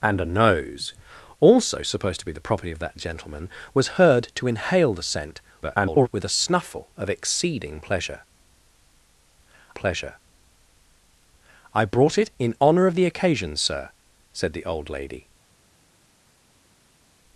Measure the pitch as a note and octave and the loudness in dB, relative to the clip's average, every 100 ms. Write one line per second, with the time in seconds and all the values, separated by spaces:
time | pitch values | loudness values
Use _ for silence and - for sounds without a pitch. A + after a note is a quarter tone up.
0 | G#2+ G2 E2+ F#2 A2+ E2+ C2+ C#2 - - | 2 0 0 4 4 4 -2 -12 -14 -14
1 | - - - - D#3+ B3 - - D2+ - | -20 -20 -20 4 6 8 4 -6 -4 -2
2 | G2 E2+ - D#2 - G#2 F2 D#2 E2 - | -2 -4 -10 -10 -4 -4 -2 -8 -10 -8
3 | E2+ E2 - D2 F2 - - C3+ B2+ - | -10 -10 -14 -12 -14 -14 -4 -2 0 4
4 | F3+ B2 - - B2 A2+ - F#3 D3+ F2+ | 6 6 0 -6 -4 -4 0 2 2 0
5 | - - D2 - _ _ D#2 G2+ F#2+ D#2+ | -6 -6 -8 -14 _ _ -4 0 2 2
6 | B2 G#2 F#2+ - - F3 - - - - | 2 0 -4 -4 0 -2 -2 -14 -16 -10
7 | G2 F#2+ - - F3 C3+ D2+ D#2 - F#2 | -6 -4 -4 -2 -2 -4 -10 -14 -4 -4
8 | - - - _ _ _ _ _ _ _ | -4 -12 -18 _ _ _ _ _ _ _
9 | _ _ _ _ _ _ _ - G2 E2+ | _ _ _ _ _ _ _ -6 -4 -4
10 | - - _ _ _ _ _ _ _ _ | -10 -18 _ _ _ _ _ _ _ _
11 | _ _ _ _ _ - - G#2+ G#2+ A#2+ | _ _ _ _ _ -20 -4 -2 0 4
12 | D3 - A3 _ A#2+ - C#3 F3 F#3+ F3 | 4 4 -2 _ -4 4 4 6 4 2
13 | F3 - F#3 B2+ E2+ D2+ - C#2+ C2 _ | 0 2 0 0 -4 -4 -4 -4 -10 _
14 | _ _ _ - F2 E2 F2+ D#2+ D2 C#2+ | _ _ _ -6 -4 -4 -6 -8 -8 -10
15 | C#2 B1+ _ _ _ _ _ _ _ _ | -10 -14 _ _ _ _ _ _ _ _
16 | _ _ _ _ _ _ _ _ _ _ | _ _ _ _ _ _ _ _ _ _
17 | _ _ _ | _ _ _